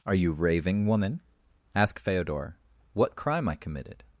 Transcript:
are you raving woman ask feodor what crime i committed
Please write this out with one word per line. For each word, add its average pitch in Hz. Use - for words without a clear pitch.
are 101
you 87
raving 85
woman 107
ask 101
feodor 78
what 107
crime 147
i 80
committed -